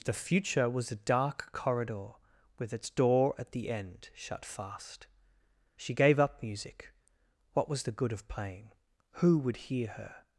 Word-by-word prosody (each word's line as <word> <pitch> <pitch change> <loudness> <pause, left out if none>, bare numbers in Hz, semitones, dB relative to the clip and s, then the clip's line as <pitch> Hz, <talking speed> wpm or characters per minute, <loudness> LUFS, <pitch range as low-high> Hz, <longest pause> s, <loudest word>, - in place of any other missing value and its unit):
The - - -1
future 175 -8 +2
was 120 0 -2
a - - -4
dark 130 +6 0
corridor, 115 -6 -3 0.4
with 120 -1 -7
its 115 - -5
door 130 +1 +5
at 125 - -10
the 120 -4 -6
end 100 -6 -7
shut - - -9
fast. - - -11 0.7
She - - -6
gave 140 +3 +7
up 145 0 +3
music. 105 -3 -9 0.6
What - - +1
was 140 -4 -2
the 125 - -4
good 115 +1 -2
of 110 +1 -11
playing? 100 +1 -9 0.4
Who 175 -2 +6
would 125 -6 -1
hear 125 -4 -4
her? - - -14
125 Hz, 160 wpm, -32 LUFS, 110-140 Hz, 0.7 s, gave